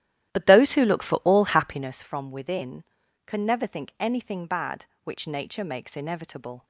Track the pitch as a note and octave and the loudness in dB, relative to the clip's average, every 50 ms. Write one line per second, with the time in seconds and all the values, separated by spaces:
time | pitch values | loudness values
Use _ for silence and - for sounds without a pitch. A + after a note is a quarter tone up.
0 | _ _ _ _ _ _ _ F#3 - - F#3+ G#3+ C#4 - - D4 B3+ G#3 F#3 - | _ _ _ _ _ _ _ 0 8 8 10 10 8 6 4 2 2 2 2 -2
1 | - - D#3+ - _ F3 F#3+ G#3 G#3 - - D#3+ D3 - - C#3+ C#3 C3 B2+ - | 0 -2 -4 0 _ 4 4 4 4 4 2 2 2 2 -8 -8 -8 -8 -10 -12
2 | - - - C#3+ C#3 C3+ C3 C3+ C3 E3 F3+ F#3 C3 B2 C#3+ D3+ - _ _ _ | -12 -8 -10 -10 -8 -10 -12 -10 -8 -6 -6 -6 -6 -10 -12 -16 -18 _ _ _
3 | _ _ _ _ _ - - G#3 G#3 G#3+ A#3 A#3 A#3+ G3 - E3+ C#3+ - _ _ | _ _ _ _ _ -8 -6 -4 -2 -2 -2 -2 -4 -8 -6 -10 -12 -12 _ _
4 | G3+ A3+ B3 B3 - _ G3+ F3+ E3+ E3 F#3 F3 D3 C3 C3+ - - _ _ _ | -4 -4 -4 -4 -6 _ -10 -10 -6 -6 -6 -4 -4 -6 -8 -12 -14 _ _ _
5 | _ D#3+ - - - D#3+ D3 C#3+ C3+ - - - G3+ E3 B2+ B2 - - - D3+ | _ -12 -10 -10 -8 -8 -8 -8 -8 -8 -10 -10 -8 -8 -8 -10 -10 -12 -12 -10
6 | C#3+ D#3+ F3 D#3+ E3 - - C#3 - B2+ B2 B2+ _ | -8 -8 -8 -10 -10 -16 -16 -14 -14 -14 -16 -14 _